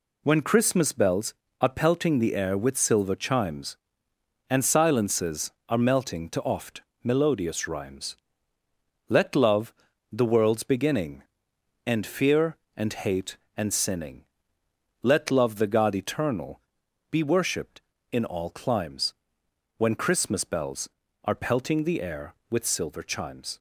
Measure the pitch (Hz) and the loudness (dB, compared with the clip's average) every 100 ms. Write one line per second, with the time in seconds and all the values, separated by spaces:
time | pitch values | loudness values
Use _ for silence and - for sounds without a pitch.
0 | _ _ 139 156 - 226 214 190 147 - | _ _ 2 2 4 4 4 2 0 2
1 | 98 92 - _ _ _ 131 - 156 170 | 2 2 -4 _ _ _ -2 2 2 2
2 | 170 143 113 98 95 98 123 - - 110 | 0 2 2 0 -2 0 0 0 2 2
3 | 98 95 - 131 92 71 69 - _ _ | 2 -4 0 0 0 -6 -12 -16 _ _
4 | _ _ _ _ _ 131 127 156 165 131 | _ _ _ _ _ 0 4 4 4 4
5 | 101 - 85 78 - _ - 117 120 135 | 0 -2 -4 -4 -10 _ -4 0 2 2
6 | 120 90 82 143 131 92 - - _ _ | -2 -8 -6 -6 -4 -6 -8 -20 _ _
7 | 117 131 151 110 85 78 - 76 67 67 | -2 0 0 0 -4 -6 -8 -8 -10 -12
8 | - - _ _ _ _ _ _ _ _ | -14 -14 _ _ _ _ _ _ _ _
9 | _ 127 185 151 117 104 113 _ _ _ | _ 2 4 4 4 4 -2 _ _ _
10 | _ 110 120 113 110 110 - 131 147 131 | _ 0 4 6 4 2 0 0 2 0
11 | 78 69 _ _ _ _ _ _ - 117 | -4 -10 _ _ _ _ _ _ -4 -2
12 | 95 - 139 151 160 - _ - 110 - | -4 0 2 2 0 -4 _ -6 -6 -2
13 | 110 95 - - _ - 104 - - 90 | -2 -2 -4 -18 _ -6 -4 -2 -2 -4
14 | 73 64 _ _ _ _ _ _ _ _ | -8 -14 _ _ _ _ _ _ _ _
15 | 117 156 - 131 120 107 107 110 107 98 | 2 2 4 2 2 0 0 2 2 0
16 | - - 151 98 69 - _ _ _ _ | -4 -4 -2 -4 -8 -14 _ _ _ _
17 | _ 160 143 180 175 - 71 - _ _ | _ -2 2 0 0 -6 -8 -16 _ _
18 | _ 123 113 87 85 - - 113 80 67 | _ -4 -2 -6 -8 -6 -2 -2 -2 -6
19 | - _ _ _ _ _ _ _ 113 110 | -8 _ _ _ _ _ _ _ 0 2
20 | - 175 - 101 - 87 69 69 - _ | 0 0 0 -4 -2 -4 -4 -8 -12 _
21 | _ _ - 104 - 123 - 156 156 175 | _ _ -4 -4 0 -2 0 -2 -2 -4
22 | 87 76 71 _ _ 117 - - 80 82 | -6 -8 -12 _ _ -4 -2 -4 -4 -6
23 | - - 76 65 - - | -8 -8 -8 -10 -14 -12